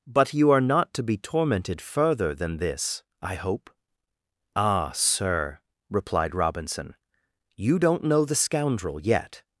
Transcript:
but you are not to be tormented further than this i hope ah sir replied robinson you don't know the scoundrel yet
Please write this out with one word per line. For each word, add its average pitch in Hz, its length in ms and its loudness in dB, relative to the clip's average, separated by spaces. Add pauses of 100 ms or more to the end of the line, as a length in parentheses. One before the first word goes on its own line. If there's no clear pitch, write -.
but - 260 2
you 147 180 6
are 135 100 6
not 143 340 2
to 139 80 -2
be 110 140 0
tormented 104 640 -2
further 131 520 0
than 82 240 -4
this 78 460 -4 (180)
i 95 140 -8
hope 92 340 -6 (840)
ah 98 380 0
sir 80 680 -2 (300)
replied 87 460 -2
robinson 82 600 -4 (600)
you 135 240 0
don't 170 240 2
know 151 220 4
the 147 100 -4
scoundrel 110 640 -2
yet 90 440 -2 (160)